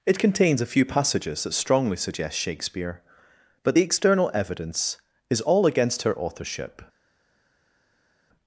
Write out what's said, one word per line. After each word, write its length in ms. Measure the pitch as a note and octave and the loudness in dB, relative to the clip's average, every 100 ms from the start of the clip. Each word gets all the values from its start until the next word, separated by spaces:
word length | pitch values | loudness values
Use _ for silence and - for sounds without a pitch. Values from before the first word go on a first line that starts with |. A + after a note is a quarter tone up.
It 120 | - F#3+ | 0 2
contains 420 | A3 F#3+ F#3 C3 | 2 4 4 4
a 40 | |
few 180 | A#2 C3+ | 2 2
passages 600 | C3 C#3+ C3+ F2+ - D2+ | 2 2 0 -2 -4 -6
that 100 | - | -4
strongly 420 | - - C3+ B2 | -4 2 2 2
suggest 420 | F2 - E2+ D2+ - | -2 -6 -6 -6 -4
Shakespeare; 640 | - D#2 - F#2+ F2 E2+ _ _ _ _ _ _ | -6 -6 -8 -6 -8 -8 _ _ _ _ _ _
but 120 | C3 | 2
the 100 | C#3+ | 2
external 480 | F3+ - G3 F#3+ F3+ | 2 2 2 2 2
evidence 640 | G#2+ G2 F2+ E2 - - - _ _ _ | -2 -4 -6 -8 -6 -6 -8 _ _ _
is 120 | A2+ | -2
all 260 | D3+ F#3+ F3 | 2 4 4
against 360 | B2+ A#2+ - | 2 0 0
her 140 | A2 - | -4 -2
authorship. 680 | E2 - - - C2 - - _ _ _ _ _ _ _ _ _ _ _ _ _ _ _ | -6 -8 -12 -10 -12 -14 -20 _ _ _ _ _ _ _ _ _ _ _ _ _ _ _